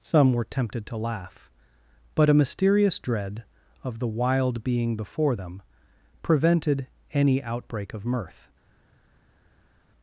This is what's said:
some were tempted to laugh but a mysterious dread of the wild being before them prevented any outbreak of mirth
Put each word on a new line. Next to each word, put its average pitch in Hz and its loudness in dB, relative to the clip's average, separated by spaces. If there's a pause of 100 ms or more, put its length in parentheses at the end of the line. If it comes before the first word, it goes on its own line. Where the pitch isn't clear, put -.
some 135 4
were 120 0
tempted 117 -6
to 120 -8
laugh 110 -8 (640)
but 151 4
a 147 6
mysterious 190 2
dread 107 -4 (400)
of 113 -8
the 120 -2
wild 123 0
being 120 0
before 127 -2
them 92 -10 (600)
prevented 151 2 (260)
any 139 2
outbreak 117 -8
of 101 -10
mirth 120 -6 (1500)